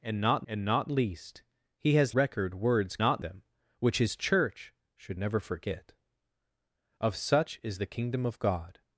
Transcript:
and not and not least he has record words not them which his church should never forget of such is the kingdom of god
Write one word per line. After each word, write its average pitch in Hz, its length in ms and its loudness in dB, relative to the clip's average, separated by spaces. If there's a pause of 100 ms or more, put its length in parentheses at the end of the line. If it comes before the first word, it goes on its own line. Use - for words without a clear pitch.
and 110 180 -4
not 117 280 2
and 104 180 -6
not 117 280 0
least 123 520 -4 (340)
he 151 180 2
has 143 200 4
record 107 420 0
words 104 420 2
not 117 280 2
them 92 240 -10 (360)
which 123 180 2
his 113 180 0
church - 580 -2 (200)
should 90 260 -10
never 104 220 -2
forget 90 540 -8 (1040)
of 110 160 0
such - 460 0
is 101 160 -6
the 98 80 -2
kingdom 123 400 -4
of 117 140 -4
god 87 400 -2 (180)